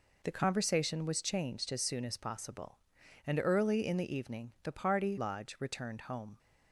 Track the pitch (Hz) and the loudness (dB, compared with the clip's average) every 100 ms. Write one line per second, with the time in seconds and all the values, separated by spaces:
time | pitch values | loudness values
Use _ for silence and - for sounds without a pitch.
0 | _ _ - - 190 185 - 165 151 160 | _ _ -6 2 2 4 4 4 2 0
1 | 160 160 - 196 139 110 - 127 - 127 | 0 0 0 0 -2 -4 -4 -2 0 0
2 | 120 - 117 113 - 110 - - _ _ | -2 -4 -4 -6 -8 -10 -12 -14 _ _
3 | - - - 147 - 190 214 214 - 180 | -20 -10 0 2 6 6 6 4 2 0
4 | - 139 123 113 117 - - - 190 196 | 0 -2 -4 -8 -8 -8 -8 -2 2 2
5 | 196 196 110 101 107 - 135 - 123 113 | 2 0 -2 -2 -8 -6 -6 -4 -6 -8
6 | - 123 107 101 _ _ _ | -6 -8 -8 -14 _ _ _